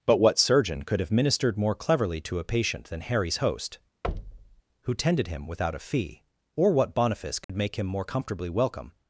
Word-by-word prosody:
But - - +7
what - - +6
surgeon 70 0 +5
could 105 +6 -1
have 95 - -4
ministered 125 -1 +3
more 105 0 +1
cleverly 100 - 0
to 90 +2 -5
a - - -6
patient 115 +2 -1
than 80 - -9
Harry's 100 -5 0
host, - - -2 1.0
who 125 - -2
tended 165 - +1
him 75 -3 -8
without 85 -1 -4
a - - -11
fee, - - -4 0.3
or 195 +6 +5
what 135 -6 +2
Boniface 120 -4 0
could 95 - -13
make 105 0 -2
him 105 -4 -2
more 95 +1 -4
comfortably 95 -7 -5
welcome? 90 - -2
105 Hz, 190 wpm, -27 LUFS, 85-120 Hz, 1.0 s, But